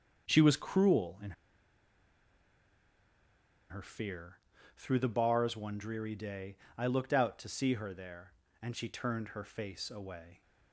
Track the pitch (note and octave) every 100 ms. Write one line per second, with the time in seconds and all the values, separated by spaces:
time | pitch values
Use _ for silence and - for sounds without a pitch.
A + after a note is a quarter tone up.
0 | _ _ - D#3+ D3+ C#3 - F#3+ G3 C#3+
1 | F2 F#2+ G2+ - _ _ _ _ _ _
2 | _ _ _ _ _ _ _ _ _ _
3 | _ _ _ _ _ _ _ F#2+ - -
4 | G#2+ F2 E2+ - _ _ - - - B2+
5 | B2 A2+ A#2 A#2 A#2+ A2+ G#2 G#2 G#2+ A2
6 | A2 G2+ G#2 G2 F#2+ G2+ - - B2 B2+
7 | B2+ C#3 A#2 - G#2+ - C3 A#2 G#2 F#2
8 | F#2 F2 F#2 _ _ _ A#2 A#2 A#2 -
9 | B2 A2+ G#2+ G#2+ G2 - G2+ F2+ - G#2+
10 | F#2+ F2 E2 F#2 _ _ _